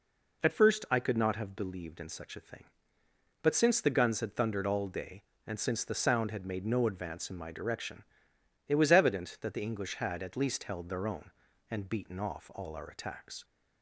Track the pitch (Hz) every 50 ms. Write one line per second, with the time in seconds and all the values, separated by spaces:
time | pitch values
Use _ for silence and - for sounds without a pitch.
0 | _ _ _ _ _ _ _ _ - 160 - - 214 220 - - - - 127 123
1 | - - 120 113 113 110 104 110 110 98 98 - 101 92 90 92 85 80 78 -
2 | 80 82 - - - - - 85 - - - - - - _ _ _ _ _ _
3 | _ _ _ _ _ _ _ _ - 160 175 - 233 240 226 - - 147 135 139
4 | 123 117 113 - 120 101 - - 117 110 104 101 95 98 101 101 101 95 87 82
5 | 71 - 87 104 _ _ _ _ _ - 107 104 - - 117 113 - - 107 -
6 | - 143 123 117 113 104 104 98 92 95 92 95 92 107 120 123 120 110 98 87
7 | 90 82 82 85 - - 95 87 82 82 80 80 90 113 117 - - - - -
8 | - _ _ _ _ _ _ _ _ _ _ _ _ - 143 147 156 143 170 185
9 | 170 127 98 92 87 - - _ - 120 - 120 104 110 113 98 98 - - -
10 | 123 101 87 85 92 92 - 123 139 131 - - - - 98 87 87 90 92 90
11 | 98 110 98 76 - - _ _ _ _ _ _ _ _ 113 104 98 92 113 104
12 | 87 - 92 92 104 98 76 78 - - - - 95 80 78 78 76 76 - -
13 | - 101 - - - - - - - _ _ _ _ _ _ _